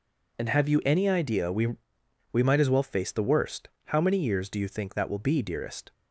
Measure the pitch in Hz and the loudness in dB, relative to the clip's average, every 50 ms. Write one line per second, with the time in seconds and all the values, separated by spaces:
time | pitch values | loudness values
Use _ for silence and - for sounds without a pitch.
0 | _ _ _ _ _ _ _ - 117 117 - 147 143 147 147 147 - 147 147 180 | _ _ _ _ _ _ _ -6 -4 0 0 0 2 2 2 2 2 2 2 2
1 | 196 202 185 180 156 120 110 98 87 87 95 107 113 117 120 - _ _ _ _ | 2 2 0 0 0 0 0 0 0 0 0 0 0 -2 -2 -6 _ _ _ _
2 | _ _ _ _ _ _ - 120 123 131 139 147 147 131 127 135 139 - - 98 | _ _ _ _ _ _ 0 2 4 4 4 4 4 4 2 2 0 0 -2 -4
3 | 92 - - 110 104 110 151 143 - - - - - - _ _ _ - - 156 | -4 -2 -2 -2 0 2 2 0 0 -2 -6 -14 -14 -18 _ _ _ -2 -2 0
4 | 165 185 196 196 160 117 101 92 92 - - 104 101 98 - - 104 95 - 104 | 2 2 0 0 0 0 0 0 -2 -2 -2 -4 -4 -2 -4 -6 -6 -4 -4 -4
5 | 98 - 98 101 107 135 165 151 107 95 82 73 65 50 - - - - _ _ | -4 -2 -4 -2 0 0 0 0 0 -2 -4 -6 -6 -8 -10 -14 -16 -18 _ _
6 | _ _ | _ _